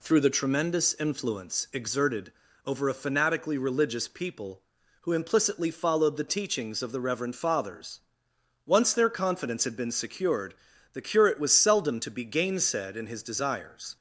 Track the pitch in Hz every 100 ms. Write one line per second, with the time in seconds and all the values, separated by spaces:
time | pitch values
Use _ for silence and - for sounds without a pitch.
0 | - 156 139 - 135 139 170 170 - -
1 | 156 139 127 101 90 - - 135 113 139
2 | 143 113 95 _ _ _ - 131 139 131
3 | 143 139 156 160 156 143 131 127 147 117
4 | - - 180 - 98 92 _ _ _ _
5 | - 165 165 220 - - 165 - 170 160
6 | 156 147 147 202 196 - 110 110 120 127
7 | 123 120 123 123 165 160 101 87 - -
8 | _ _ _ _ _ _ - 196 240 -
9 | 226 226 185 180 123 113 127 113 120 -
10 | 117 - 185 120 95 - _ _ _ 135
11 | - 214 208 147 147 - 208 214 147 113
12 | - 113 117 143 190 190 - 110 95 107
13 | 107 113 - 113 139 110 78 - - -